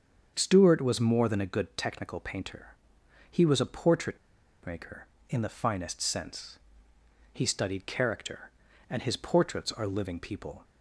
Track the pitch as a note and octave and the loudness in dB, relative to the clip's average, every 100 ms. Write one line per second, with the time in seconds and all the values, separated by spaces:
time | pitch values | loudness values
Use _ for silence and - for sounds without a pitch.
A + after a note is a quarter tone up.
0 | _ _ _ - - F#3+ F#3+ E3 B2+ A2+ | _ _ _ -6 6 8 8 6 2 2
1 | A#2 A#2 A#2 G#2 F#2+ G#2+ F#2+ - A2+ - | 4 4 2 0 -2 -2 -4 -4 -6 -6
2 | G2+ F2 - G2 - - - - _ _ | -10 -8 -8 -8 -10 -12 -20 -20 _ _
3 | _ - - - E3+ C3 A#2+ - E3+ E3 | _ -20 -6 2 4 4 0 2 4 4
4 | - - _ _ _ _ - E2+ - - | 0 -10 _ _ _ _ -12 -12 -12 -16
5 | - _ _ B2+ G#2 - A#2+ G2 E2+ - | -18 _ _ -4 -4 -2 -2 -2 -6 -6
6 | - G2 D2+ - - - - - _ _ | -4 -4 -8 -12 -16 -18 -20 -20 _ _
7 | _ _ - - B2+ - G2+ F#2+ - - | _ _ -20 -4 -4 -2 -4 -4 -6 -2
8 | B2 G2 - - - _ _ - _ B2+ | -2 -2 -10 -14 -16 _ _ -20 _ -6
9 | A#2+ G#2+ - F3 E3 F#2 - - G#2 G2 | -4 -6 2 2 2 -2 -8 -6 -4 -2
10 | F#2+ F2 - G2+ D#2 - _ _ | -4 -8 -8 -10 -10 -14 _ _